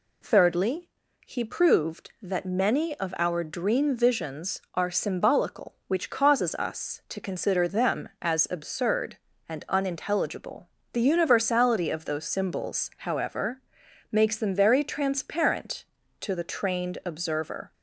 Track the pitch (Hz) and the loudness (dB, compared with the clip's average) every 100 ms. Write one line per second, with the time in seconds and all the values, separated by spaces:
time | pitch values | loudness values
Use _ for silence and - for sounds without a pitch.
0 | _ _ - 208 175 175 202 311 - _ | _ _ 4 6 6 4 0 -2 -8 _
1 | _ _ _ - 226 - 349 202 160 165 | _ _ _ -6 -6 2 6 6 2 -6
2 | - _ 175 185 185 180 196 269 330 - | -18 _ -6 -4 -2 0 2 2 0 -4
3 | 190 - 175 170 156 160 185 247 294 233 | -6 -2 0 0 -4 -2 0 2 2 4
4 | 240 226 151 139 185 - _ - 180 - | 2 2 -6 -6 -8 -10 _ -2 -2 -2
5 | 202 185 208 285 170 - - _ _ 185 | -2 2 4 4 0 -6 -14 _ _ -4
6 | - - 285 277 - - - - - - | -4 2 4 4 0 -2 -6 -6 -12 -14
7 | _ - 208 185 202 180 175 202 240 151 | _ -10 -8 -2 0 2 2 2 0 0
8 | - _ 175 160 - 160 - - 240 135 | -8 _ -2 0 -2 -4 -8 -2 0 0
9 | 73 - _ _ - 160 - 190 190 170 | -4 -10 _ _ -12 -12 -2 -2 -2 -6
10 | - 202 151 - - - 175 _ _ 240 | -2 0 0 -6 -12 -14 -18 _ _ 0
11 | 240 339 302 226 - 233 247 214 165 160 | 2 4 4 4 4 2 2 2 0 -4
12 | 160 147 - 196 190 147 - 160 - - | -4 -6 -4 -2 -2 -2 -4 -6 -8 -8
13 | - 151 120 107 202 262 _ _ - - | -4 -2 -2 -4 -4 -6 _ _ -20 -20
14 | _ 214 220 - 202 190 202 262 285 - | _ 2 2 2 0 4 6 4 2 -2
15 | 277 269 - 320 277 107 - - - _ | -2 -2 -4 0 0 0 -6 -12 -14 _
16 | _ _ - 175 170 - 190 180 180 180 | _ _ -4 -4 -4 -4 -2 -2 -4 -4
17 | 180 160 170 156 160 - - _ | -8 -6 -4 -2 -4 -8 -10 _